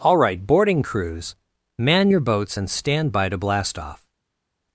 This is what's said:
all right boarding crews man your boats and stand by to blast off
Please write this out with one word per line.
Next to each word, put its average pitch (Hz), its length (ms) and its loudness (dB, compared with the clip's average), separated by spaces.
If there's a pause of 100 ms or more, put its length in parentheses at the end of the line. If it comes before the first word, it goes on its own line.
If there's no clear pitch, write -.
all 175 140 6
right 95 260 2
boarding 175 380 2
crews 85 540 -6 (420)
man 175 320 2
your 196 140 4
boats 107 360 -2
and 98 140 -4
stand 147 420 -2
by 95 200 -2
to 95 80 -4
blast 98 400 -2
off - 280 -14 (680)